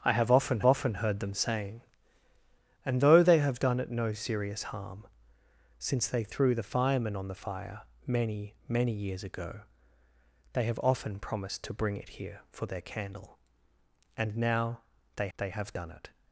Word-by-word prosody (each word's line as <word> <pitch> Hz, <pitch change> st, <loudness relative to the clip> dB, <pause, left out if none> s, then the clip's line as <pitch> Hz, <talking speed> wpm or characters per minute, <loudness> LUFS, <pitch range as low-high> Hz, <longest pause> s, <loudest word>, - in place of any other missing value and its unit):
I -, -, +5 dB
have 120 Hz, +1 st, +2 dB
often 130 Hz, -3 st, +5 dB
often 130 Hz, -3 st, +5 dB
heard 105 Hz, 0 st, -1 dB
them 100 Hz, -1 st, -4 dB
saying. 110 Hz, +1 st, -2 dB, 1.0 s
And 130 Hz, -1 st, 0 dB
though 160 Hz, +5 st, +10 dB
they 170 Hz, -2 st, +8 dB
have 140 Hz, -4 st, +1 dB
done 125 Hz, -1 st, +2 dB
it 125 Hz, -, -5 dB
no 115 Hz, -2 st, -1 dB
serious 105 Hz, -1 st, -3 dB
harm, 100 Hz, 0 st, -9 dB, 0.7 s
since 120 Hz, -, 0 dB
they 120 Hz, -3 st, -1 dB
threw 125 Hz, +3 st, +2 dB
the 115 Hz, -, -2 dB
firemen 125 Hz, -2 st, 0 dB
on 95 Hz, 0 st, -6 dB
the 95 Hz, -, -6 dB
fire, 100 Hz, 0 st, -8 dB, 0.2 s
many, 110 Hz, -4 st, -2 dB
many 120 Hz, 0 st, +1 dB
years 100 Hz, -2 st, -5 dB
ago, 95 Hz, -, -8 dB, 0.9 s
they 125 Hz, -, +1 dB
have 115 Hz, 0 st, -2 dB
often 120 Hz, -6 st, +1 dB
promised 100 Hz, -2 st, -6 dB
to -, -, -6 dB
bring 105 Hz, -1 st, -2 dB
it -, -, -11 dB
here -, -, -11 dB
for -, -, -7 dB
their -, -, -7 dB
candle; 100 Hz, -1 st, -9 dB, 0.8 s
and 110 Hz, -1 st, -2 dB
now 115 Hz, 0 st, 0 dB, 0.4 s
they 100 Hz, -, -2 dB
they 100 Hz, -, -3 dB
have 105 Hz, +2 st, -7 dB
done 85 Hz, -2 st, -7 dB
it. 80 Hz, -, -17 dB
110 Hz, 170 wpm, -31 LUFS, 100-125 Hz, 1.0 s, though